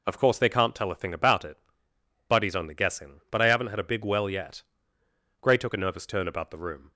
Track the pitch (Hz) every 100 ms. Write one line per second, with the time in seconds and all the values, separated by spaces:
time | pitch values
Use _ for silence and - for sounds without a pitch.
0 | - - 131 113 120 123 113 - 98 85
1 | 92 82 131 104 76 - _ _ _ _
2 | _ _ _ 113 104 90 80 78 98 -
3 | 71 71 _ 107 113 117 120 104 - 113
4 | 104 104 101 95 - - _ _ _ _
5 | _ _ _ _ 131 127 120 101 95 90
6 | - 101 87 82 82 82 87 71 67